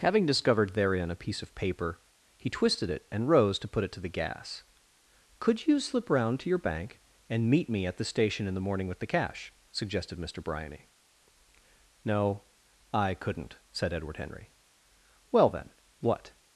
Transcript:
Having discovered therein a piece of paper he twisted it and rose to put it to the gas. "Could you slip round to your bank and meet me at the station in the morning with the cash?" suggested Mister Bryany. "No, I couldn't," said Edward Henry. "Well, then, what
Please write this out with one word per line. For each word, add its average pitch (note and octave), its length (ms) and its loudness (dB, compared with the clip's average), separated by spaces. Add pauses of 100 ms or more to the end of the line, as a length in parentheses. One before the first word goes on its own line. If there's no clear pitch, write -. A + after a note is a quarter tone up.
Having F#3+ 240 4
discovered A2 480 4
therein F#2+ 380 2
a E2+ 100 -6
piece - 220 -6
of - 100 -16
paper F2 480 -4 (340)
he - 140 -6
twisted A3+ 400 0
it D#2 220 -4
and A2+ 180 -2
rose A2 300 6
to - 80 -8
put G#2 160 0
it F#2 80 -4
to - 80 -14
the F2 100 -6
gas. - 540 -6 (760)
"Could A3+ 300 0
you D4 120 4
slip B3 300 -4
round B2 300 2
to - 100 -6
your F3+ 80 2
bank F2 420 -4 (300)
and A2+ 220 2
meet D#3+ 180 4
me G2+ 160 0
at F2+ 120 -4
the - 80 -4
station G#2+ 420 0
in F#2+ 80 -2
the F#2+ 120 -2
morning F#2+ 200 -2
with F2+ 100 -6
the - 80 -6
cash?" - 480 -4 (160)
suggested G2 480 -6
Mister E2+ 240 -8
Bryany. D#2 460 -8 (1160)
"No, G2+ 420 0 (460)
I G2+ 220 0
couldn't," F2 440 -8 (140)
said F2 220 -4
Edward D#2 240 -8
Henry. - 320 -12 (840)
"Well, D#3+ 200 8
then, C#2+ 180 -10 (300)
what - 320 -2 (240)